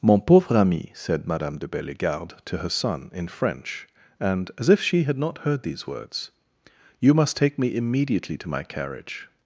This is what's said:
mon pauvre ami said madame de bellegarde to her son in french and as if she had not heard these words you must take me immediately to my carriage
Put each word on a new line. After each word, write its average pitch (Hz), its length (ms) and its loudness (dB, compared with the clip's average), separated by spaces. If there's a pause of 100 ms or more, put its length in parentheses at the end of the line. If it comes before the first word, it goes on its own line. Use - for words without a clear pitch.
mon 104 160 8
pauvre 175 380 6
ami 92 380 2
said - 320 -2
madame 76 320 -4
de 73 80 -8
bellegarde 78 680 -6 (100)
to - 140 -6
her 87 120 -4
son 80 440 -4
in 87 140 -6
french - 600 -6 (320)
and 92 380 -2
as 117 100 -2
if 202 140 6
she 175 220 0
had 139 120 0
not 143 300 -6
heard 147 160 -2
these 76 240 -8
words - 460 -10 (680)
you 135 140 6
must 151 240 2
take 143 220 2
me 127 160 0
immediately 120 600 0
to - 140 -10
my 69 140 -4
carriage - 640 -10 (160)